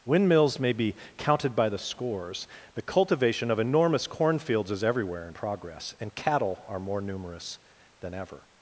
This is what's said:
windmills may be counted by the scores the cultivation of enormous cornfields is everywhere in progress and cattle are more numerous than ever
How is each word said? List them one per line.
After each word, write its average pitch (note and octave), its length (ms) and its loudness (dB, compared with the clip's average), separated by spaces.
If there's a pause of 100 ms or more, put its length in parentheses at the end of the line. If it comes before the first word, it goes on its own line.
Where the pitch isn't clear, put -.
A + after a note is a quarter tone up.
windmills D#3 540 6
may B2+ 140 2
be G#2+ 220 0 (220)
counted D3 380 0
by A2+ 140 4
the G2+ 80 -2
scores G2 720 -6 (280)
the - 60 -6
cultivation B2+ 680 2
of G#2+ 80 2
enormous D3 480 2
cornfields C#3 640 0
is G2 120 -2
everywhere G2 440 -2
in E2 60 -14
progress F2 720 -8
and G#2+ 140 -10
cattle B2+ 540 0
are G2 120 -6
more G2 220 -4
numerous F#2 560 -10 (420)
than F2+ 140 -10
ever F#2 340 -12 (140)